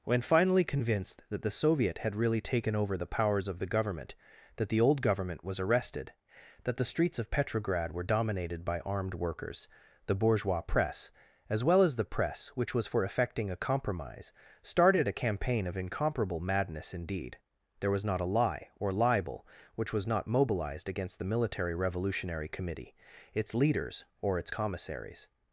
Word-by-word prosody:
When 125 +1 +2
finally 180 +6 +6
convinced 115 - -2
that - - -5
the 110 - 0
Soviet 155 +1 +3
had 110 -2 -2
really 115 0 +2
taken 110 0 0
over 100 -2 0
the 90 - -4
powers 100 +1 +1
of 95 -3 -5
the 95 - -3
government, 105 -3 -2 0.4
that - - -2
the 110 0 +3
old 140 +3 +5
government 95 - 0
was 95 +1 -5
arrested, 115 +6 0 0.5
that 125 -1 -2
the 125 - +1
streets 165 +5 +2
of 115 - -4
Petrograd 95 - -1
were 90 +2 -5
dominated 90 -5 -1
by 85 0 -1
armed 95 0 -3
workers, 85 -1 -5 0.4
the 100 - +2
bourgeois 100 -4 +2
press, - - -1 0.4
as 110 +2 +1
well 180 +6 +8
as 155 -9 +2
the 110 - +1
press - - -3
which 120 - -1
was 115 -5 +1
for - - +1
effecting 110 0 -1
a 90 - -6
compromise, 105 - -3 0.3
started 185 +2 +6
a - - 0
campaign 110 -2 -1
of 90 - -5
incomparable 95 - -1
madness 90 -2 -2
indeed; 85 -5 -6 0.4
there 100 - +1
was 100 +1 0
not 95 -3 0
a 90 +1 -1
lie 115 +3 +1
or 100 -2 0
libel 115 +5 +2 0.3
which 115 0 -3
was 105 -2 -1
not 110 -2 0
mobilized 100 - +1
against 95 -1 -5
the - - -5
Military 100 -5 0
Revolutionary 90 -3 -2
Committee, 85 -1 -8 0.4
its 110 0 -2
leaders 140 +6 +1
or 95 -3 0
its - - -3
commissaries. 105 -6 -4
105 Hz, 170 wpm, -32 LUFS, 90-120 Hz, 0.5 s, well